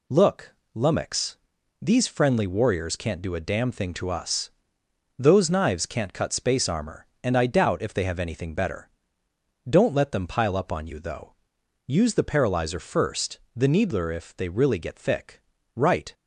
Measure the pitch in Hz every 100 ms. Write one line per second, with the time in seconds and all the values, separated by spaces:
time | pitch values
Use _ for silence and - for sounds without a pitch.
0 | _ 135 196 - - _ _ 110 139 117
1 | - - - - _ _ _ _ 135 247
2 | - - 143 117 98 95 127 87 82 -
3 | 117 85 95 85 80 104 123 - 92 85
4 | 90 85 - - - _ _ _ _ _
5 | _ - 131 202 160 185 170 87 - -
6 | 98 - 104 - 123 127 - 82 76 -
7 | _ _ 123 127 123 185 151 87 107 -
8 | 92 87 87 80 85 78 90 - - _
9 | _ _ _ _ _ _ - 156 226 143
10 | 139 101 90 - 110 95 - 78 80 78
11 | 82 71 - _ _ _ _ _ - 147
12 | 240 185 - 151 117 87 82 87 - 170
13 | 90 - - - _ 117 135 170 220 101
14 | 82 82 - - 90 98 139 98 80 -
15 | - 101 - - _ _ _ - 151 135
16 | - _